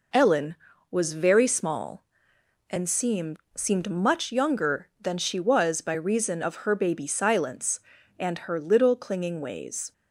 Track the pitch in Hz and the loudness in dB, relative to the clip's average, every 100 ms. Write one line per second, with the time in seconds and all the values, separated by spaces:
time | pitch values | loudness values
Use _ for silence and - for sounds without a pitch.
0 | _ 240 254 151 151 165 - _ _ 180 | _ 4 6 4 0 -12 -20 _ _ -2
1 | 160 156 180 208 254 - - 139 71 - | -2 2 6 6 4 0 -2 -4 -6 -12
2 | _ _ _ _ _ _ _ 180 180 - | _ _ _ _ _ _ _ -4 -2 -2
3 | 240 208 160 156 _ - - 190 175 170 | -2 -2 -4 -10 _ -8 -2 0 0 0
4 | 208 330 - 240 294 262 151 143 - _ | 2 2 -2 0 0 0 0 -2 -6 _
5 | 185 180 - 190 175 262 165 160 - 160 | -6 -4 -4 -2 2 4 2 0 -4 -4
6 | 170 226 220 165 165 - 214 208 185 165 | 0 0 0 -2 -4 -4 -2 0 0 0
7 | 143 - 202 220 135 98 - - _ - | -4 -2 2 2 0 -6 -6 -8 _ -20
8 | _ _ 185 170 - 165 151 226 254 247 | _ _ -6 -6 -6 -6 2 4 4 2
9 | - 185 175 165 139 82 65 - - _ | -4 -6 -4 -6 -8 -10 -10 -10 -12 _
10 | _ | _